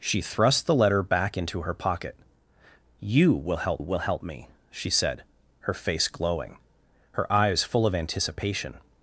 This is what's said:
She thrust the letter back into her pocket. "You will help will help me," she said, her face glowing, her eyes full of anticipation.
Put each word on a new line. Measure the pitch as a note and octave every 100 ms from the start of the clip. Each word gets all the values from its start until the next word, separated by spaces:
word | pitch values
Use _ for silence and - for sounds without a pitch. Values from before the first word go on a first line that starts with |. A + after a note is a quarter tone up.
She | - G2
thrust | - - A2+ C3+
the | -
letter | D3 G#2 G2+
back | F#2+ F2+ F#2+ -
into | E2 F2+
her | E2+
pocket. | F2 F#2+ F2 - - _ _ _ _ - _ _ _
"You | G#2 B2 F3
will | F2 D#2 E2 F#2
help | D#2
will | D#2 F2+ -
help | E2+
me," | F2 C2+ - _ _
she | - -
said, | - E2 B1+ - _ _ _
her | -
face | F#2+ - D#2+ -
glowing, | - E2+ E2 G#1+ - _ _ _ _ _
her | - -
eyes | G#2 G#2 F2+
full | - A#2+
of | A2
anticipation. | F#2 D#2+ G2 - - G2+ G2 C2+ - _ _